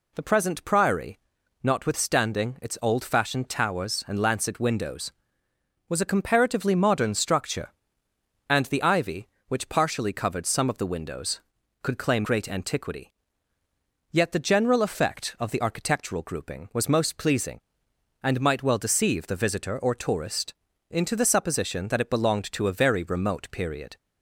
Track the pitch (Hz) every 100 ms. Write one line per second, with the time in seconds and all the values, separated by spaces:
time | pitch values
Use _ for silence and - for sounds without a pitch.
0 | _ - - 214 185 160 - 202 180 90
1 | 62 - _ _ _ _ 127 131 - -
2 | - 139 113 104 110 131 120 - 117 123
3 | - 120 107 127 127 - 110 90 98 -
4 | - 101 107 110 - 101 120 110 78 64
5 | - _ _ _ _ _ _ _ _ 170
6 | 185 196 - 233 247 214 196 185 202 180
7 | 113 104 - 156 - - - _ _ _
8 | _ _ _ _ - 139 131 139 156 190
9 | 107 85 - _ _ 131 - - 156 -
10 | 107 - 104 90 82 - 131 110 95 87
11 | 78 64 - - _ _ _ _ - 123
12 | - 120 104 113 - 98 - 147 - 85
13 | - _ _ _ _ _ _ _ _ _
14 | _ 160 170 170 - 202 233 247 208 -
15 | 123 - - - 113 123 113 - - 147
16 | - 87 - 82 - 69 85 - - 151
17 | 156 - 156 135 - 58 _ _ _ _
18 | _ _ 131 131 139 135 135 117 110 -
19 | 214 92 - 92 110 98 - 120 123 120
20 | - 92 98 - - _ _ _ _ 165
21 | 175 226 240 202 - - 95 90 98 120
22 | 117 120 113 104 - - 104 90 135 104
23 | 85 90 101 92 - - 87 73 67 -
24 | _ _